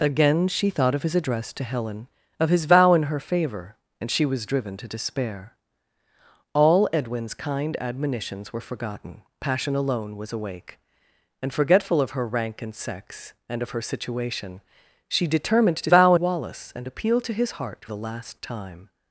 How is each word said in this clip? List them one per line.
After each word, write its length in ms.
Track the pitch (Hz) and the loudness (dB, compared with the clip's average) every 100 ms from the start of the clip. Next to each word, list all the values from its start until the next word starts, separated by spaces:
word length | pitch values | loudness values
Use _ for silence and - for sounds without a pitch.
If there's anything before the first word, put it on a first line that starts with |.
Again 460 | 147 139 147 160 185 | 0 4 4 4 0
she 240 | - 202 | 0 -2
thought 240 | 170 127 | 2 2
of 80 | 143 | 2
his 100 | 160 | 0
address 400 | 175 151 117 - | 0 0 -4 -4
to 100 | - | -8
Helen, 440 | 120 127 110 104 120 _ _ _ | -4 -4 -4 -8 -12 _ _ _
of 100 | 151 | 2
his 160 | 175 | 2
vow 280 | 151 175 180 | 6 8 8
in 100 | 170 | 6
her 160 | 147 147 | 4 -4
favor, 560 | - 180 151 104 90 - _ _ | -2 -2 -2 -4 -10 -18 _ _
and 100 | 113 | -4
she 160 | - | 0
was 220 | 147 131 104 | 0 0 0
driven 280 | 135 104 98 | -2 -2 -8
to 100 | 110 | -8
despair. 680 | 113 - - 120 98 101 _ _ _ _ _ _ _ _ _ _ | -8 -6 -4 -4 -6 -12 _ _ _ _ _ _ _ _ _ _
All 340 | 147 151 180 208 | 4 6 6 4
Edwin's 440 | 160 117 120 113 | 0 -2 -4 -6
kind 420 | - 147 139 151 - | -6 -4 -2 -2 -4
admonitions 720 | 123 127 143 120 - 98 101 | -4 -2 -2 -2 -4 -8 -6
were 140 | 113 | -8
forgotten; 560 | - 120 110 104 87 98 _ _ | -8 -6 -6 -6 -12 -14 _ _
passion 360 | 139 131 - | -4 -4 -2
alone 420 | 139 139 123 107 104 | -2 0 -2 -4 -8
was 160 | 107 | -8
awake; 460 | 113 107 90 - - _ _ _ _ _ _ | -6 -6 -8 -14 -20 _ _ _ _ _ _
and 140 | 135 | -6
forgetful 480 | - 139 190 - 160 | -2 4 4 4 0
of 160 | 131 131 | 2 -2
her 100 | 120 | -2
rank 360 | 117 113 110 | -2 -2 -6
and 100 | 110 | -10
sex, 600 | - - 95 - - - _ - | -8 -8 -8 -12 -16 -16 _ -8
and 120 | 117 | -6
of 100 | 120 | -4
her 100 | 120 | -6
situation, 800 | - 127 - 120 123 - 98 92 _ _ _ _ _ | -6 -6 -6 -4 -4 -6 -10 -14 _ _ _ _ _
she 180 | - 165 | -2 2
determined 480 | 156 - 226 214 160 | 0 2 4 4 2
to 160 | - | 4
vow 280 | 175 180 | 6 8
Wallace, 600 | 175 175 175 101 - - - | 6 2 -2 -6 -10 -12 -10
and 100 | 123 | -10
appeal 360 | - 214 233 | -4 0 0
to 100 | 233 | 0
his 200 | 208 240 | -4 -4
heart 340 | - 120 - - | -4 -8 -8 -10
the 100 | 104 | -8
last 460 | 113 113 - - | -6 -8 -12 -16
time. 480 | - 117 95 85 95 _ _ | -8 -8 -8 -12 -18 _ _